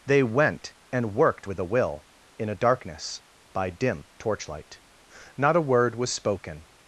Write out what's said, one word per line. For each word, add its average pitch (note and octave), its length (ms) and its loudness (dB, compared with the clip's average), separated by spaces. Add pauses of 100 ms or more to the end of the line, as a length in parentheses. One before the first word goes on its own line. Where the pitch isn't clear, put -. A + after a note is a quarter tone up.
They C#3 180 6
went, A#2+ 500 0 (180)
and A#2+ 220 -2
worked B2 340 2
with G2 140 -6
a F#2 60 -2
will, F2 400 -2 (320)
in G#2+ 120 -4
a G#2 60 -4
darkness, A#2 680 -2 (320)
by F#2+ 160 -2
dim F2 360 -4 (120)
torchlight. D#2+ 640 -8 (580)
Not D3 200 2
a E3+ 40 4
word A#2+ 340 2
was A#2+ 160 -4
spoken. F2+ 540 -4 (240)